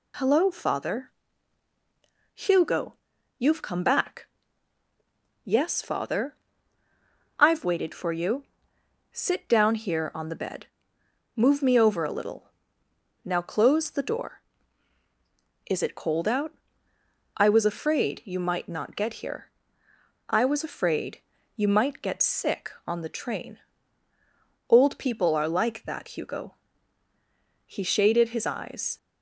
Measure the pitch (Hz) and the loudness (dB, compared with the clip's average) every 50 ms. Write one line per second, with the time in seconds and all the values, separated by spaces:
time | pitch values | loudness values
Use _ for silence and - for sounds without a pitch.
0 | _ _ - - 269 262 285 311 381 392 - - - 170 143 139 - 156 196 254 | _ _ -8 -2 2 4 4 4 4 2 0 0 -2 0 0 0 -2 -4 -6 -6
1 | 262 _ _ _ _ _ _ _ _ _ _ _ _ _ _ _ _ _ _ _ | -8 _ _ _ _ _ _ _ _ _ _ _ _ _ _ _ _ _ _ _
2 | _ _ _ _ _ _ _ - - - 381 381 339 - 165 156 151 - - _ | _ _ _ _ _ _ _ -6 0 4 4 4 4 4 0 -2 -2 -6 -12 _
3 | _ _ _ _ _ _ _ _ 240 285 320 - - - 180 175 170 - 269 277 | _ _ _ _ _ _ _ _ 0 0 0 0 -4 -6 -4 0 2 2 2 2
4 | - - _ - - _ _ _ _ _ _ _ _ _ _ _ _ _ _ _ | 0 -4 _ -20 -20 _ _ _ _ _ _ _ _ _ _ _ _ _ _ _
5 | _ _ _ _ _ _ _ _ _ - 190 247 320 349 - - - - 151 143 | _ _ _ _ _ _ _ _ _ 0 2 2 2 0 -6 -8 -6 -6 -4 -6
6 | 113 - 151 185 233 294 _ _ _ _ _ _ _ _ _ _ _ _ _ _ | -4 -4 -4 -4 -4 -6 _ _ _ _ _ _ _ _ _ _ _ _ _ _
7 | _ _ _ _ _ _ _ - - 320 330 - - 180 175 160 139 - - - | _ _ _ _ _ _ _ 2 4 4 4 2 0 -2 0 0 -2 -6 -8 -6
8 | - 170 165 165 170 185 240 285 277 _ _ _ _ _ _ _ _ _ _ _ | -4 -4 -2 -2 -2 -2 -2 -4 -6 _ _ _ _ _ _ _ _ _ _ _
9 | _ _ _ - - - 349 - _ _ 233 220 214 214 226 220 220 208 165 160 | _ _ _ -8 -4 -4 -4 -4 _ _ 2 4 4 2 0 -2 -4 -4 -2 -2
10 | 160 - - 160 160 160 160 165 - - - - - _ _ _ _ _ _ _ | -4 -4 -6 -8 -8 -8 -8 -8 -8 -8 -8 -12 -16 _ _ _ _ _ _ _
11 | _ _ _ _ _ _ _ 226 220 269 285 285 285 254 247 233 226 220 208 175 | _ _ _ _ _ _ _ 2 4 4 4 4 2 4 4 6 6 4 4 2
12 | 160 147 139 - - - - - _ _ _ _ _ _ _ _ _ _ _ _ | -4 -4 -4 -6 -6 -8 -10 -10 _ _ _ _ _ _ _ _ _ _ _ _
13 | _ _ _ _ _ 175 185 175 175 - - 214 214 254 294 320 311 - _ 285 | _ _ _ _ _ -2 -2 -2 -2 -2 0 4 4 6 4 4 -2 -4 _ -6
14 | 277 - 147 - - - - - _ _ _ _ _ _ _ _ _ _ _ _ | -2 -2 -4 -4 -4 -8 -12 -16 _ _ _ _ _ _ _ _ _ _ _ _
15 | _ _ _ _ _ _ _ _ _ _ _ _ _ - 190 175 170 - - - | _ _ _ _ _ _ _ _ _ _ _ _ _ -4 -2 -2 -2 -4 -6 -4
16 | - 165 156 160 170 208 240 269 302 311 _ _ _ _ _ _ _ _ _ _ | -4 -2 -2 0 0 0 0 0 -4 -6 _ _ _ _ _ _ _ _ _ _
17 | _ _ _ _ _ _ _ - 208 214 208 226 196 214 202 - - 302 311 294 | _ _ _ _ _ _ _ 2 4 6 6 4 4 2 -2 0 -2 0 0 2
18 | 190 139 - - _ 196 180 185 180 175 175 170 - - 170 165 139 - - - | 0 -2 -4 -8 _ -8 -6 -4 -2 -2 -2 -4 -4 -6 -8 -8 -8 -8 -6 -6
19 | 202 233 - - - - - - - _ _ _ _ _ _ _ _ _ _ _ | -6 -6 -6 -8 -8 -8 -8 -8 -12 _ _ _ _ _ _ _ _ _ _ _
20 | _ _ _ _ _ - - 214 247 269 294 285 - 311 - - - 170 160 147 | _ _ _ _ _ -2 0 2 2 2 0 -2 -4 -8 -6 -2 0 0 0 0
21 | - 131 180 - _ _ _ _ _ _ _ - 208 202 202 208 240 285 277 - | -2 -6 -10 -14 _ _ _ _ _ _ _ -2 0 4 4 4 2 0 -4 -6
22 | - 202 - - - - - - - - - - _ - - - _ - 170 170 | -6 -6 -2 -2 -4 -4 -4 -2 -2 -2 -2 -2 _ -16 -16 -12 _ -8 -6 -6
23 | 160 156 - - - 247 226 170 - - - - _ _ _ _ _ _ _ _ | -6 -8 -10 -10 -6 -6 -6 -6 -8 -10 -16 -20 _ _ _ _ _ _ _ _
24 | _ _ _ _ _ _ _ _ _ _ _ _ _ _ 226 240 269 277 - - | _ _ _ _ _ _ _ _ _ _ _ _ _ _ 8 8 8 6 2 -2
25 | - 262 226 - 185 165 156 151 151 160 165 175 214 240 226 - _ - 143 - | -4 -4 -2 0 0 2 2 2 0 0 0 0 0 -2 -4 -8 _ -10 -10 -10
26 | - - - - - - - - - 196 _ _ _ _ _ _ _ _ _ _ | -12 -12 -12 -12 -8 -8 -8 -8 -8 -10 _ _ _ _ _ _ _ _ _ _
27 | _ _ _ _ _ _ _ _ _ _ _ _ _ _ - - 185 - - - | _ _ _ _ _ _ _ _ _ _ _ _ _ _ -8 -6 -4 0 0 4
28 | 196 214 220 233 233 226 233 233 - 151 135 - - - - - - - - _ | 4 4 6 4 2 2 0 -4 -4 -4 -6 -6 -10 -10 -10 -10 -8 -10 -10 _
29 | _ _ _ _ | _ _ _ _